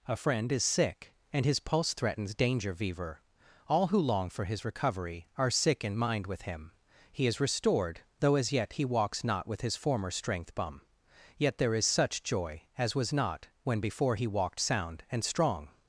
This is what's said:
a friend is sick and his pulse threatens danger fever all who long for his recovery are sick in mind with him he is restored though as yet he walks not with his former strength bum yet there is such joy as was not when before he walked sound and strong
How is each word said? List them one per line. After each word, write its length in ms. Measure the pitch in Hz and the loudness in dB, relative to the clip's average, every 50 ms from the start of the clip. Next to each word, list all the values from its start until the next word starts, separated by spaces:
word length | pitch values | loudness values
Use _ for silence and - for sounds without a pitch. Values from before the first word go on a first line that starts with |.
| _ | _
a 80 | - 113 | -2 -4
friend 380 | - - 160 127 107 110 123 | 0 2 0 2 2 2 0
is 120 | 139 120 - | 0 2 2
sick 500 | - - - 156 95 - _ - - _ _ _ _ - | 2 2 2 2 2 0 _ -18 -20 _ _ _ _ 0
and 100 | 143 127 | 2 2
his 140 | 143 143 - | 2 2 0
pulse 340 | _ - 160 160 160 - - | _ 0 0 2 2 0 -2
threatens 400 | - 127 107 - 107 104 95 101 | 0 -2 -2 0 -2 -6 -6 0
danger 400 | - 127 120 127 123 101 101 87 | 2 2 2 2 0 0 -2 -4
fever 480 | 85 110 95 87 87 90 80 76 - _ _ _ _ - - - - _ | -2 -4 -4 -4 -4 -6 -8 -8 -12 _ _ _ _ -20 -20 -20 -20 _
all 200 | - 143 175 190 | 0 2 2 2
who 120 | 156 190 208 | 4 2 2
long 300 | 160 127 110 95 92 92 | 2 2 2 0 0 -2
for 160 | - - 101 | -4 -4 -4
his 200 | 90 110 101 - | -4 -4 -4 -4
recovery 640 | 117 - - - 135 95 95 90 85 85 85 82 _ _ | -6 -4 0 0 0 0 0 -6 -6 -6 -10 -14 _ _
are 140 | - 131 123 | 0 0 2
sick 320 | - - - 170 139 _ - | 2 2 2 2 2 _ -2
in 120 | 107 101 | -4 -2
mind 300 | 113 117 117 113 107 92 | 0 0 0 0 -2 -2
with 160 | 95 92 - | -4 -8 -6
him 300 | - 101 87 78 78 82 _ _ _ _ _ - - _ | -6 -8 -8 -8 -10 -16 _ _ _ _ _ -20 -20 _
he 160 | - - 131 | -2 0 2
is 120 | 120 110 - | 2 2 2
restored 640 | 139 131 - - - 226 185 117 90 85 82 - - _ _ _ | 0 0 0 0 2 2 2 4 0 -2 -4 -10 -18 _ _ _
though 160 | 147 143 143 | 4 4 4
as 160 | 143 127 - | 4 2 2
yet 220 | 143 127 104 - | 0 0 0 0
he 140 | - - 143 | -2 -2 -2
walks 400 | 127 123 117 104 101 - - - | 2 2 2 2 2 -2 -4 0
not 220 | 117 104 92 - | 0 0 0 -2
with 140 | - 110 - | -4 -6 -4
his 140 | - 117 - | -2 -4 -4
former 360 | - - 151 135 110 95 90 | -2 0 0 0 0 0 -2
strength 440 | - - - - 101 87 82 - - | -4 -4 -2 -2 -4 -4 -4 -6 -4
bum 280 | - 92 82 69 69 _ _ _ _ _ _ - - - - - | -4 -4 -4 -6 -14 _ _ _ _ _ _ -20 -20 -20 -20 -4
yet 200 | - 147 139 - | 0 0 0 2
there 180 | - 139 117 110 | 2 2 2 4
is 100 | 113 104 | 2 2
such 380 | - - - 147 117 - - _ | 2 2 2 2 2 0 -6 _
joy 400 | - 127 98 87 80 76 76 _ _ _ | -2 -2 -2 -2 -4 -8 -12 _ _ _
as 180 | - 123 110 - | -2 -2 0 0
was 180 | 139 120 - 147 | 0 0 0 0
not 360 | 143 127 92 80 - - - _ _ _ | 0 0 0 -2 -6 -10 -20 _ _ _
when 180 | 131 120 110 | -2 0 0
before 340 | 104 107 - - 147 127 113 | 0 -2 0 0 2 2 2
he 140 | 98 123 | 0 0
walked 320 | 113 98 101 92 87 - - | 0 0 0 0 0 -2 -4
sound 440 | - - 123 107 85 82 80 - - _ | -2 0 0 0 -2 -4 -8 -14 -10 _
and 120 | - 117 107 | -4 -4 -2
strong 440 | - - - 165 143 98 76 73 - - _ _ | -2 0 2 2 2 0 -2 -8 -14 -20 _ _